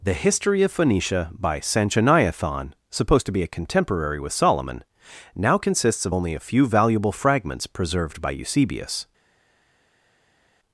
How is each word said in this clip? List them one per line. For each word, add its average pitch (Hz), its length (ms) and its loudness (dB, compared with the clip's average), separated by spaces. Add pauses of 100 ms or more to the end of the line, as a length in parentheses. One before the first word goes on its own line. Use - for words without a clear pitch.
The 95 100 0
history 196 500 0
of 190 80 2
Phoenicia 95 580 0 (100)
by 78 200 -2
Sanchoniathon, 101 1120 2 (180)
supposed - 380 2
to 110 40 -4
be 92 120 0
a 85 40 -4
contemporary 82 720 -2
with 71 140 -8
Solomon, 65 500 0 (520)
now 123 240 2
consists - 480 0
of 90 80 0
only 87 200 -2
a 76 60 -6
few 131 280 2
valuable 107 440 2
fragments 95 560 -2
preserved 82 540 -4
by 73 100 -4
Eusebius. - 760 -2 (1700)